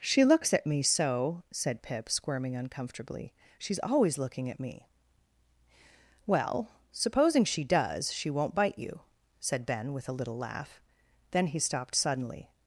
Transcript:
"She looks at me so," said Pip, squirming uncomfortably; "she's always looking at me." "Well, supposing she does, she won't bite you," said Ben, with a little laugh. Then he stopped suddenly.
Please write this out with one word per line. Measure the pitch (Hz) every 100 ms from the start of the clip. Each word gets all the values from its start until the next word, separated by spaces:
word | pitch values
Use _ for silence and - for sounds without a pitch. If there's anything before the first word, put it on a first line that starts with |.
"She | - -
looks | 262 320 -
at | 185
me | 151 147
so," | 135 - 147 123 135 170 _
said | - 147 117
Pip, | - 117 -
squirming | - - 135 131
uncomfortably; | 123 127 - 123 - 117 131 - _ _ _
"she's | - 196
always | 196 285 190 143
looking | 131 - 127
at | -
me." | 131 - _ _ _ _ _ _ _ _ _ _ - _ _ _ -
"Well, | 175 120 - 220 _ _
supposing | - 233 262 320 302
she | 208 -
does, | 139 175 104 76 -
she | - 160
won't | 143 147
bite | 190 202 -
you," | 120 - _ _ _ _
said | - 131 120
Ben, | 117 123
with | 139 131
a |
little | 131 117 117
laugh. | 120 - - - _ _ _ _ _
Then | 180 180
he | 156
stopped | - 139 127 -
suddenly. | 151 131 120 - - _